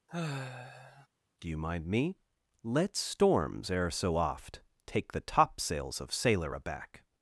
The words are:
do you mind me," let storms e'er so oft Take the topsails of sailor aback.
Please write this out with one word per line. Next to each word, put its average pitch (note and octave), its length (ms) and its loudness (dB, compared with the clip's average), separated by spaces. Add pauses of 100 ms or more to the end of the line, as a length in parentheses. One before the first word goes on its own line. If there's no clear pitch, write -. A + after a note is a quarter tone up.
(1400)
do E2+ 100 -8
you D#2+ 80 -2
mind D#2+ 280 -2
me," B2+ 320 0 (460)
let C#3 340 0
storms F#2 760 2
e'er F2+ 200 2
so F2 240 0
oft D#2 460 -2 (260)
Take - 260 -2
the - 80 -2
topsails - 800 2
of C2+ 140 -8
sailor E2+ 420 2
aback. - 520 -8 (160)